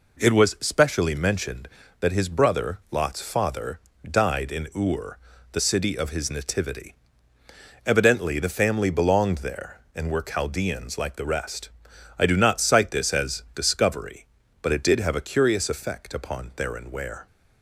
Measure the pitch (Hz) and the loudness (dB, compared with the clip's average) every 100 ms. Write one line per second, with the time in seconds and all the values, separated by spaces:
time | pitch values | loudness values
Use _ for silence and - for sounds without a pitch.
0 | _ - 113 110 104 - - - 147 - | _ 2 4 6 4 2 -2 4 4 4
1 | 82 73 92 101 - 62 64 - - _ | 0 2 0 0 -6 -10 -14 -20 -20 _
2 | 87 95 92 85 135 80 62 92 _ 78 | 0 0 -2 2 2 2 -4 -8 _ -2
3 | 73 - - 120 90 - 60 - _ _ | -2 -6 -4 -2 0 -2 -8 -10 _ _
4 | - 92 104 69 65 69 78 98 101 64 | -2 2 2 0 -4 -6 -6 -2 0 0
5 | - - - - - - - 101 101 62 | -6 -14 -20 -20 -8 -4 0 0 0 -2
6 | 76 80 71 73 - - - - - _ | -4 -4 -6 -6 -4 -4 -4 -8 -14 _
7 | _ _ _ _ - - - - - 110 | _ _ _ _ -20 -20 -20 -10 2 6
8 | 113 117 87 73 87 - 107 110 98 85 | 6 4 0 -2 -2 0 2 2 2 4
9 | 87 98 104 80 67 - - - _ - | 4 4 2 0 -4 -8 -12 -16 _ -6
10 | 82 80 - 78 73 76 95 65 60 - | -4 -4 -4 -4 -4 -2 -4 -4 -8 -6
11 | 73 - 71 78 - - - - - - | -6 -6 -4 -4 -4 -14 -14 -20 -20 -20
12 | - - 90 90 113 - - 117 - 71 | -18 0 2 6 4 4 4 4 4 -2
13 | 67 73 67 - - - - - 101 - | -2 -2 -2 -8 -12 -4 -4 2 0 0
14 | 53 - _ _ _ _ 78 73 87 113 | -12 -16 _ _ _ _ -2 0 2 2
15 | 92 76 - 139 131 104 - - - - | 2 -4 -2 2 2 2 -2 -6 -8 -12
16 | - 73 - 67 62 - 64 58 58 65 | -10 -12 -8 -10 -10 -8 -8 -8 -10 -10
17 | 64 - - _ _ _ | -10 -12 -18 _ _ _